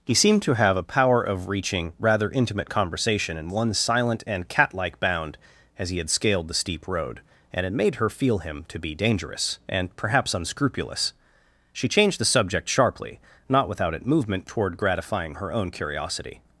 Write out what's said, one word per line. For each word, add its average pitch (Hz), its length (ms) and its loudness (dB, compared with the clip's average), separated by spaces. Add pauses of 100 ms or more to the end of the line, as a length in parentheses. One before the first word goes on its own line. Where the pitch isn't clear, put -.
He 123 120 0
seemed 208 280 6
to 135 120 2
have 101 220 4
a 90 60 -2
power 127 380 4
of 92 260 -2
reaching 95 520 -2
rather 107 320 2
intimate 110 380 0
conversation 95 680 -2
in 80 120 -8
one 110 240 0
silent 120 520 0
and 95 220 -4
cat - 260 2
like 92 260 -6
bound, 82 380 -2 (400)
as 90 120 -6
he 90 100 -2
had 80 100 -6
scaled 95 380 0
the 85 80 -8
steep - 320 -4
road, 76 340 -6 (320)
and 92 120 -2
it 92 80 -2
made 131 220 2
her 110 140 0
feel 117 300 0
him 78 280 -10
to - 120 -10
be 78 160 -6
dangerous, 90 640 -2 (100)
and 90 260 -2
perhaps 113 380 0
unscrupulous. 87 800 -2 (580)
She - 160 -4
changed 202 320 4
the 110 60 0
subject 92 420 2
sharply, - 520 0 (280)
not 131 220 2
without 90 240 0
it - 120 -8
movement 117 420 0
toward 95 280 -2
gratifying 90 600 -2
her 95 160 -6
own 92 180 -2
curiosity. 76 720 -8 (200)